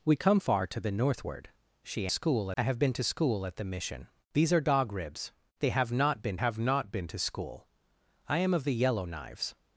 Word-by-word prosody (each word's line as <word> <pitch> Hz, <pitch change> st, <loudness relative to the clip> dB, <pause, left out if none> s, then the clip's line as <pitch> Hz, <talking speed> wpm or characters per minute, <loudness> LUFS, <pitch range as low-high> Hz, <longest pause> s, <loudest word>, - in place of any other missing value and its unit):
"We 155 Hz, -1 st, +6 dB
come 195 Hz, +7 st, +5 dB
far 100 Hz, -, +2 dB
to -, -, -6 dB
the 110 Hz, -, -2 dB
northward," 125 Hz, +6 st, -2 dB, 0.3 s
she 95 Hz, -, -4 dB
school. 115 Hz, -, +1 dB
"I -, -, +2 dB
have 130 Hz, -3 st, 0 dB
been 130 Hz, -1 st, +3 dB
to 125 Hz, -, -2 dB
school 110 Hz, -, +1 dB
at 90 Hz, -, -7 dB
the 110 Hz, -, -5 dB
mission. 95 Hz, -2 st, -6 dB, 0.3 s
These 160 Hz, +3 st, +4 dB
are 170 Hz, -, +7 dB
Dog 135 Hz, -6 st, +3 dB
Ribs. 85 Hz, -7 st, -6 dB, 0.3 s
They -, -, +2 dB
have 125 Hz, -3 st, +1 dB
not 140 Hz, -2 st, +2 dB
been 95 Hz, -3 st, -3 dB
have 120 Hz, +1 st, -1 dB
not 130 Hz, -2 st, +1 dB
been 85 Hz, -4 st, -4 dB
to -, -, -8 dB
school. -, -, -4 dB, 0.6 s
I 145 Hz, -, +1 dB
am 185 Hz, 0 st, +3 dB
of 155 Hz, -6 st, 0 dB
the 140 Hz, -3 st, +1 dB
Yellow 120 Hz, -5 st, +2 dB
Knives. 80 Hz, -5 st, -6 dB
125 Hz, 215 wpm, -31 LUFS, 100-145 Hz, 0.6 s, are